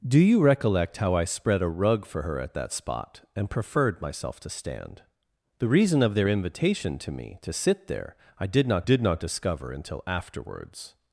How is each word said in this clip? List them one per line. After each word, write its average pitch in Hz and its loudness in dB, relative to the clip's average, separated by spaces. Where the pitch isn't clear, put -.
Do 127 4
you 202 6
recollect 110 2
how 95 0
I 85 2
spread 98 0
a 90 0
rug 98 0
for 73 -6
her 76 -4
at 65 -8
that 65 -6
spot - -8
and 101 -4
preferred 117 -2
myself - -8
to - -14
stand? 50 -10
The 123 0
reason 160 4
of 107 4
their 101 4
invitation 101 0
to - -10
me 60 -10
to 82 -8
sit - -2
there 50 -8
I 95 -4
did 131 2
not 101 0
did 127 4
not 90 2
discover 80 -4
until 71 -10
afterwards. - -10